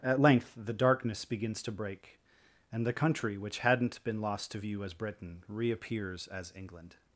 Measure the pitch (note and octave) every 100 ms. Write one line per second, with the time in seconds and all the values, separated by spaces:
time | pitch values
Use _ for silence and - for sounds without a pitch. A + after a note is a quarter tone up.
0 | B2+ C3 D3 B2 - A#2+ G#2+ A2 C3 C3
1 | A#2+ G2+ - A2 A2+ G#2+ - G2+ G#2 G2
2 | - _ _ _ _ _ _ A2+ A#2 A#2+
3 | D#3 D3 A2+ G2+ G2+ - A#2+ B2 A#2+ -
4 | A#2+ A2 G#2+ G2+ - G#2+ G#2 G2+ G2 E2+
5 | G#2+ - F2 E2+ - G#2 A#2 A2 - A2+
6 | G2 F2+ - F#2+ F2 F#2 F#2 F2 F2 -
7 | _